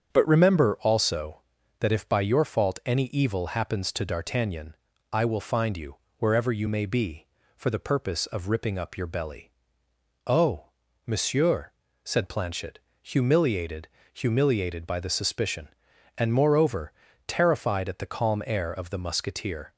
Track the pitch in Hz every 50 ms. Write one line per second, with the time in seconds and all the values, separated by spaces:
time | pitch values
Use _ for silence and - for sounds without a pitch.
0 | _ _ _ 139 123 156 156 160 175 190 196 160 139 104 98 _ - 110 110 110
1 | - - - 78 76 78 80 _ _ _ _ _ _ _ _ _ - 104 110 104
2 | - _ - 104 101 101 120 147 151 - - 117 104 95 92 - _ 127 123 135
3 | 135 123 - 139 139 120 95 92 87 85 - 117 107 - 117 98 90 - - -
4 | 107 90 87 85 82 - - 123 117 104 87 78 76 78 - _ _ _ _ _
5 | _ _ - 110 117 117 110 104 - - 127 117 113 113 101 85 76 69 - _
6 | _ _ _ _ 107 110 110 117 117 127 117 104 107 104 107 107 104 95 110 123
7 | 113 87 78 78 _ _ _ _ _ _ _ _ - 131 110 104 _ - 143 135
8 | _ - 85 - - - - 104 87 95 110 110 - 113 98 92 82 - - -
9 | 90 85 85 87 80 78 71 - - _ _ _ _ _ _ _ _ _ _ _
10 | _ _ _ _ _ - 123 156 170 143 92 85 - _ _ _ _ _ _ _
11 | _ - 113 - - - - 131 156 175 143 82 71 - _ _ _ _ _ _
12 | _ - - 117 98 - - 107 92 87 82 - - 80 - - _ _ _ _
13 | _ - - 143 123 123 147 170 165 131 104 90 85 80 80 78 78 _ _ _
14 | _ _ _ - - 120 110 131 143 143 123 104 92 90 82 85 82 - 87 90
15 | 87 90 - - 101 - - - 110 - - - 73 - _ _ _ _ _ _
16 | _ _ _ - 117 113 117 127 143 151 147 151 160 143 123 85 76 - _ _
17 | _ _ _ _ _ - - - 170 175 156 - - 120 101 95 95 95 90 -
18 | - - - - 120 110 107 107 - 135 113 98 87 82 87 92 90 - - 92
19 | 90 85 - - - 98 - - - 101 85 76 69 - _